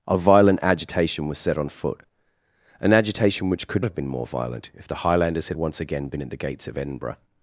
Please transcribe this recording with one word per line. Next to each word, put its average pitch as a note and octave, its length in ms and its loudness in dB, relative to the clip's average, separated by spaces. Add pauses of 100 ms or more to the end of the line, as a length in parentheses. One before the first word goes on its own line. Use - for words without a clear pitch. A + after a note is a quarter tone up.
A F#2+ 100 2
violent G2 460 8
agitation E2+ 640 0
was D2+ 100 -4
set D#2 220 -2
on D2 100 -4
foot, - 340 -6 (760)
an G2 120 2
agitation G#2 580 2
which F2+ 180 -2
could F#2+ 180 -2
have A#2 120 -6
been C#2 120 -6
more B1+ 200 -6
violent A#1+ 480 -6
if - 120 -20
the D#2 140 -8
Highlanders E2+ 460 2
had D#2+ 100 -6
once D#2+ 240 -4
again C#2+ 300 -6
been C#2+ 120 -6
at C2+ 100 -8
the C2+ 60 -10
gates C#2 300 -8
of - 100 -10
Edinburgh. C2+ 400 -8 (260)